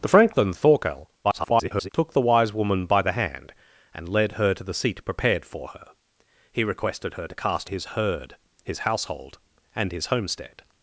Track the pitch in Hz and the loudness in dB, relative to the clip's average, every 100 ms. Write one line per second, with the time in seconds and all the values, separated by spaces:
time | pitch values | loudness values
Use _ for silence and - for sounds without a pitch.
0 | - 190 226 - 101 85 151 147 - 69 | 6 6 6 4 0 4 4 4 2 -6
1 | 78 _ 101 - - 117 - 101 92 - | -16 _ -2 -2 2 2 2 -4 -2 -2
2 | 160 139 120 117 113 107 104 95 87 101 | 2 2 4 4 4 0 0 0 2 2
3 | 92 92 90 65 67 - _ _ _ - | 2 0 -4 -6 -16 -20 _ _ _ -12
4 | 82 104 107 104 101 92 95 - 127 - | -2 0 0 2 0 0 -4 -2 -2 -2
5 | - - 123 90 - 82 71 - - _ | -8 -2 0 0 -4 -12 -12 -14 -20 _
6 | _ _ _ _ _ - 107 95 101 - | _ _ _ _ _ -4 -2 -2 -4 -4
7 | 92 - 85 - 104 90 - 92 - - | -8 -8 -10 -4 -2 -2 -4 -8 -6 -2
8 | 107 82 65 - _ _ - 82 110 110 | -2 -2 -8 -20 _ _ -10 -4 -2 -4
9 | - 69 67 - _ _ _ - 98 85 | -4 -10 -12 -20 _ _ _ -6 -4 -4
10 | - 123 95 - 67 - _ _ | -2 -2 -2 -8 -12 -18 _ _